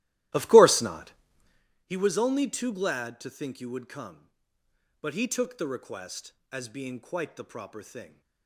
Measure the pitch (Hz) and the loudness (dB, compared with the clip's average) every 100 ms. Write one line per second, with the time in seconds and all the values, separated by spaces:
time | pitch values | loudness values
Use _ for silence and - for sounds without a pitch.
0 | _ _ _ 147 - 226 170 - 110 82 | _ _ _ -6 10 12 12 6 -2 -8
1 | - - _ _ _ _ _ _ _ 185 | -18 -20 _ _ _ _ _ _ _ -2
2 | 202 175 247 269 262 - 247 190 185 131 | 0 0 0 0 -2 -4 -6 -4 -4 -4
3 | 120 120 135 - 143 - 123 127 123 143 | -8 -10 -16 -10 -12 -10 -10 -12 -12 -14
4 | 107 80 _ _ _ _ _ _ _ _ | -16 -18 _ _ _ _ _ _ _ _
5 | 151 156 240 - - - 156 127 - 104 | -8 -4 -4 -4 -6 -6 -8 -8 -10 -14
6 | 92 - - _ _ 131 120 135 131 123 | -12 -16 -18 _ _ -14 -12 -12 -12 -12
7 | - 175 151 - 110 120 98 107 95 123 | -10 -10 -10 -14 -16 -16 -16 -16 -18 -18
8 | 87 76 _ _ | -20 _ _ _